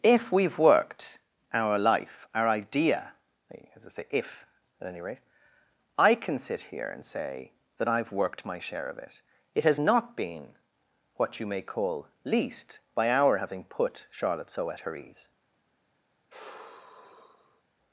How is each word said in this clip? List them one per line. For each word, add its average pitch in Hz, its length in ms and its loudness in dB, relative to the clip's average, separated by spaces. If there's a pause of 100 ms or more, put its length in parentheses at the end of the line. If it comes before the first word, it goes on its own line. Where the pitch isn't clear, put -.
If 226 280 6
we've 185 260 2
worked - 600 4 (340)
our 107 240 2
life, 104 560 2
our 113 140 0
idea 113 640 0 (640)
as - 100 -20
I - 40 -18
say - 220 -12
if - 340 -6 (340)
at 90 80 -10
any 90 140 -10
rate 104 180 -10 (760)
I 202 180 6
can 156 240 -4
sit - 220 -6
here 57 320 -8
and 58 120 -14
say 67 460 -8 (260)
that 113 100 0
I've 117 240 -2
worked 98 340 -2
my 90 140 -8
share 82 280 -8
of 69 100 -10
it - 240 -18 (340)
it - 80 0
has 151 160 4
not 220 380 0
been 82 340 -8 (680)
what - 240 -4
you 110 80 -6
may 98 140 -4
call 90 460 -4 (180)
least 160 540 -4 (160)
by 113 140 2
our 127 280 4
having 95 260 -6
put - 480 -4
Charlotte 87 400 -4
so 85 180 -4
at 80 120 -10
her 82 140 -10
ease. 64 320 -18 (2750)